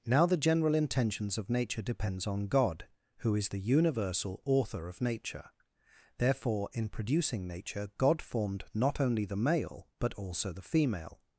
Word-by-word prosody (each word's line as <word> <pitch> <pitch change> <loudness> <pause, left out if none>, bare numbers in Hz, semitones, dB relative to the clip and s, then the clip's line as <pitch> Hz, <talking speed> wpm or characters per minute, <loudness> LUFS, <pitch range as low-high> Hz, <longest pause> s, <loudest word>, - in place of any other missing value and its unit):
Now 135 +8 +6
the 180 +1 +3
general 160 0 +4
intentions 115 -9 +1
of 105 -3 -5
nature 120 -2 -1
depends 95 -5 -3
on 100 -1 -2
God, 100 -9 +2 0.3
Who 110 -2 +1
is 105 -1 0
the 100 - -5
universal 105 - +1
Author 135 -11 +1
of 90 +4 -12
nature. 120 -3 -3 0.7
Therefore, 120 -5 +1
in 115 -2 -3
producing 115 - -1
nature, 100 +3 -7
God 145 +4 +4
formed 100 -4 -3
not 135 +7 +1
only 120 -6 +2
the 100 - -6
male 145 +9 0
but 120 - 0
also 95 -1 -3
the 95 - -12
female. 110 - 0
110 Hz, 160 wpm, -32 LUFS, 100-135 Hz, 0.7 s, Now